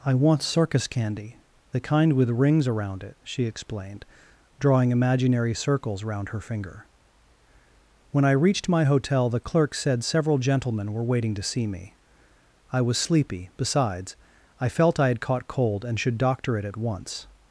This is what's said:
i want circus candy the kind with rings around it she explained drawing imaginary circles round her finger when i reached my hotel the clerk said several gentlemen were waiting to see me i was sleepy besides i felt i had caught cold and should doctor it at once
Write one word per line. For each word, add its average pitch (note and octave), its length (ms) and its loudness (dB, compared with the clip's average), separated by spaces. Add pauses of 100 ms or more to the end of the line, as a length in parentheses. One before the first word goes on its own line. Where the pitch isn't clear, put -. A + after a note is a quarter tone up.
i C3 120 2
want D3 260 4
circus - 460 0
candy G#2+ 500 -6 (360)
the B2+ 60 -2
kind D#3 340 2
with B2+ 180 4
rings C#3 360 4
around G2+ 360 -4
it G2+ 200 -16
she - 220 -4
explained G2+ 580 -10 (560)
drawing C3 300 4
imaginary B2 640 2
circles A2 500 -4
round G#2 260 -6
her A2 100 -6
finger G2+ 480 -8 (1200)
when C#3 160 2
i C#3 60 4
reached E3 360 2
my E3 180 4
hotel C3+ 440 2
the A#2 100 -2
clerk D#3 360 0
said B2 280 -2
several D3+ 360 0
gentlemen A#2+ 520 -2
were A2+ 120 -4
waiting A#2 320 0
to G2 80 -6
see A#2+ 240 -4
me F2+ 260 -10 (800)
i B2+ 80 2
was A#2+ 160 0
sleepy G#2+ 600 0
besides G#2 580 -2 (440)
i B2+ 100 -2
felt E3 300 2
i C3+ 100 4
had A#2+ 120 -2
caught B2+ 260 -4
cold G#2 380 -2
and A#2 140 -4
should A#2+ 180 -2
doctor B2+ 400 0
it G2+ 80 -4
at G2+ 120 -8
once G#2+ 500 -8 (240)